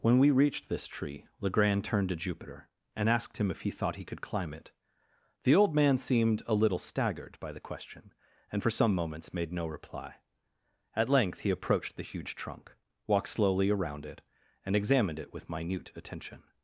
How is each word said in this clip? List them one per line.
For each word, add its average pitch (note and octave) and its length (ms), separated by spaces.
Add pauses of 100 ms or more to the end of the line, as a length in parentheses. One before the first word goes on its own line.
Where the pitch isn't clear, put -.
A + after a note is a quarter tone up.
When A#2+ 160
we C#3+ 140
reached C#3 360
this - 200
tree, - 400 (140)
Legrand G2+ 420
turned G2 260
to F2+ 60
Jupiter, D#2+ 540 (260)
and G#2+ 120
asked A#2 300
him G2+ 140
if - 100
he G#2 80
thought F2 280
he F#2+ 80
could - 140
climb F2+ 320
it. - 200 (720)
The B2+ 100
old F#3 220
man C#3+ 240
seemed A2+ 480
a A2 80
little G#2 240
staggered E2+ 600
by D#2 120
the D2+ 80
question, - 520 (400)
and G#2 120
for A#2 100
some A2 240
moments D#2+ 380
made E2+ 180
no E2+ 160
reply. C#2+ 480 (800)
At A#2 140
length A#2 320
he G#2 80
approached - 480
the - 60
huge - 320
trunk, - 420 (300)
walked G2+ 200
slowly G2 420
around D2+ 360
it, D2+ 160 (440)
and F#2+ 80
examined G#2 460
it - 140
with - 160
minute E2+ 480
attention. - 460 (200)